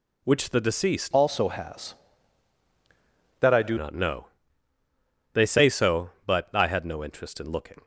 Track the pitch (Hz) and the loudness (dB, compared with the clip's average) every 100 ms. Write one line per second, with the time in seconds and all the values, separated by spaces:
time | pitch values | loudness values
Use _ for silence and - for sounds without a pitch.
0 | _ _ - 139 - 123 110 - 190 156 | _ _ 0 0 0 -2 -2 -2 -2 -2
1 | - 135 147 - 95 - - - - - | 0 2 2 0 -2 -4 -12 -14 -18 -18
2 | _ _ _ _ _ _ _ _ _ _ | _ _ _ _ _ _ _ _ _ _
3 | _ _ _ _ 127 123 110 113 76 76 | _ _ _ _ 4 4 2 -4 -6 -4
4 | 90 67 - _ _ _ _ _ _ _ | -4 -4 -12 _ _ _ _ _ _ _
5 | _ _ _ 113 110 - 143 - 101 85 | _ _ _ 0 2 4 4 4 0 0
6 | 90 _ - 90 - 104 85 90 82 78 | -4 _ -2 -2 0 0 0 0 -4 -8
7 | 76 - 82 - 76 82 - 95 | -10 -12 -16 -12 -6 -8 -8 -20